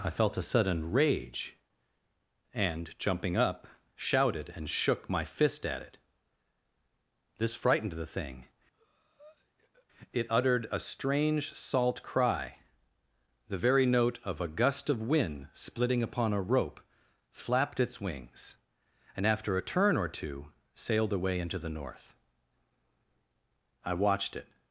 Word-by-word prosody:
I - - 0
felt - - +1
a - - -1
sudden 85 -3 +1
rage, 130 - +1 1.0
and, 85 -4 -1
jumping - - -1
up, - - +1 0.3
shouted - - +1
and 80 - -8
shook - - +1
my - - 0
fist - - 0
at - - -3
it. - - -17 1.4
This 115 +1 -1
frightened 110 -5 +2
the 80 -1 -6
thing. 65 -7 -8 1.7
It 115 -2 -1
uttered 125 0 +3
a - - 0
strange 150 +2 0
salt 125 -1 +1
cry 125 -2 0 0.9
the 95 - -3
very 130 +7 +5
note 120 -1 +3
of 95 -6 -5
a 85 - -1
gust 140 - +1
of 120 -6 +1
wind 100 - 0
splitting 125 0 0
upon 115 -1 -1
a 100 -1 +1
rope 100 - +1 0.5
flapped 130 +3 0
its 125 - 0
wings, 70 -11 -8 0.6
and 100 - -2
after 110 -3 +2
a 95 - -1
turn 200 +2 +4
or 85 -5 0
two 75 -2 -7 0.2
sailed 110 -1 +1
away 95 -1 0
into 85 +1 -3
the 85 -2 -7
north. 75 -4 -10 1.7
I 90 - -1
watched 100 +2 +2
it - - -12
105 Hz, 130 wpm, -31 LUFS, 85-125 Hz, 1.7 s, very